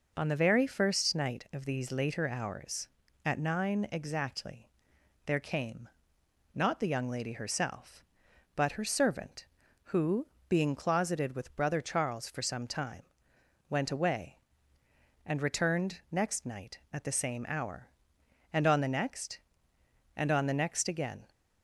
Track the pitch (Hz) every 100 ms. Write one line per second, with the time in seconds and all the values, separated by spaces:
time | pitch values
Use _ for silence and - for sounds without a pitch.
0 | _ - 156 147 170 220 269 - 196 190
1 | - 160 135 117 - 139 135 135 127 131
2 | 143 151 151 123 107 95 - - - _
3 | _ _ 151 139 156 170 196 202 208 165
4 | 147 156 131 - - 117 - _ _ _
5 | _ _ - 147 - 156 117 117 117 _
6 | _ _ _ _ _ 139 190 320 190 131
7 | 123 123 117 117 107 - 170 - - -
8 | _ _ _ - _ - 143 - 220 -
9 | 262 147 - - - _ _ _ - 185
10 | 156 208 311 _ _ 170 151 135 - 165
11 | 175 165 135 131 - - 147 160 - 170
12 | 143 117 - - - 127 120 - 131 -
13 | _ _ _ _ _ _ _ 147 135 139
14 | 175 123 85 - _ _ _ _ _ _
15 | _ _ - 151 143 - 165 170 185 175
16 | _ 170 220 - 127 107 95 - _ 147
17 | - - 131 120 120 156 117 - - _
18 | _ _ _ _ _ 160 156 147 135 131
19 | 240 - - - _ _ _ _ _ _
20 | _ - 147 147 139 139 160 - - 160
21 | 131 101 104 _ _ _